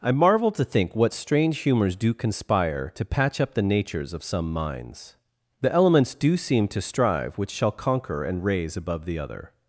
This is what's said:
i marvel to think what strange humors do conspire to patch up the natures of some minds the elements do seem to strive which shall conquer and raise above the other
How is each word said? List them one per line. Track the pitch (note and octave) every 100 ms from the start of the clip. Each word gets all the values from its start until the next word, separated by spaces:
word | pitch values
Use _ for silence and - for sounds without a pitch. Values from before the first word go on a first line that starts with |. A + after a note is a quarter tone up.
i | B2
marvel | C3+ F3 A3 A3+
to | G#3
think | C3+ A2+ F2
what | A2 A2+
strange | - - D3 D#3+ D3+
humors | C#3+ A#2+ G2
do | F#2 A2+
conspire | A2+ A2+ - - G2+ E2+ C#2 C#2+
to | -
patch | G#2 - C#3 -
up | C3+
the | -
natures | G2+ G#2 G2 E2 C#2
of | E2+
some | - F#2 E2
minds | D#2+ D#2 B1+ A#1+ - - _ _ _ _ _
the | C3
elements | E3+ F#3 D#3+ B2+
do | - C#3+ F3
seem | - A#2+ G#2
to | G#2
strive | - - A#2 D#2+ B1 -
which | G2
shall | - G#2+
conquer | - - C3 - D2+
and | D2 F2+
raise | G2 F#2+ D#2+ F2+
above | E2+ E2+
the | E2 E2
other | C2+ G#1 - _